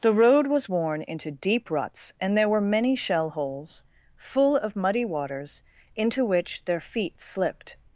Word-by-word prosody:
The 225 -1 +5
road 250 +7 +7
was 285 -1 +1
worn 160 -4 -2
into 160 -1 -8
deep 190 - -1
ruts 150 -3 -1
and 190 +2 0
there 215 0 +4
were 215 0 +3
many 215 +6 +2
shell 160 -10 0
holes, 145 0 -6 0.3
full 275 +1 +3
of 215 -5 -4
muddy 200 +5 +1
waters, 145 -5 -4 0.3
into 230 +4 +1
which 180 -4 -1
their 175 -2 0
feet 190 +4 -5
slipped. - - -3
200 Hz, 165 wpm, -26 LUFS, 160-230 Hz, 0.3 s, road